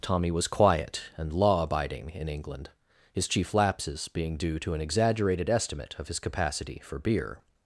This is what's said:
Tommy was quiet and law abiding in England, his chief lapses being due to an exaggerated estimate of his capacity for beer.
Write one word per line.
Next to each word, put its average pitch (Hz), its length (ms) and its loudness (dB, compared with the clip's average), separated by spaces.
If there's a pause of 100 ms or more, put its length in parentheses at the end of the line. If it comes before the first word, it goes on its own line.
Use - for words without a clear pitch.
Tommy 87 300 0
was 85 160 0
quiet - 560 4 (120)
and 80 160 -4
law 92 300 6
abiding 76 480 -2
in - 180 -8
England, 73 440 -8 (420)
his 95 140 0
chief - 260 0
lapses 95 540 2
being 80 280 -2
due 80 220 -2
to 82 160 -4
an 78 80 -2
exaggerated 98 680 2
estimate - 500 -2
of 78 80 -8
his 82 120 -6
capacity - 640 -4
for - 140 -10
beer. 80 420 0 (260)